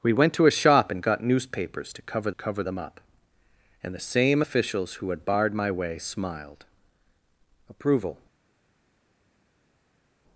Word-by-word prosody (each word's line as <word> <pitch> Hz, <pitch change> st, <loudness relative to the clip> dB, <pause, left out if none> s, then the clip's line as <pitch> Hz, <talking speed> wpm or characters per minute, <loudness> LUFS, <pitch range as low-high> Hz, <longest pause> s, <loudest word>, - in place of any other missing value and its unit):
We 115 Hz, -, +4 dB
went 150 Hz, +6 st, +5 dB
to 160 Hz, 0 st, +6 dB
a -, -, +9 dB
shop 145 Hz, -1 st, +6 dB
and 90 Hz, -4 st, -6 dB
got 110 Hz, +1 st, 0 dB
newspapers 130 Hz, +1 st, -2 dB
to -, -, -15 dB
cover 110 Hz, -2 st, -4 dB
cover 100 Hz, +2 st, -5 dB
them 95 Hz, 0 st, -6 dB
up, 80 Hz, -5 st, -12 dB, 0.8 s
and 90 Hz, -, -8 dB
the 90 Hz, -, -7 dB
same 135 Hz, +4 st, +4 dB
officials 120 Hz, -, -1 dB
who 95 Hz, -, -7 dB
had 85 Hz, -1 st, -6 dB
barred 105 Hz, +1 st, +1 dB
my 105 Hz, -1 st, -1 dB
way 85 Hz, -3 st, -5 dB
smiled 80 Hz, -4 st, -7 dB, 1.0 s
approval 140 Hz, -6 st, -1 dB
105 Hz, 140 wpm, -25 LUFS, 90-130 Hz, 1.0 s, a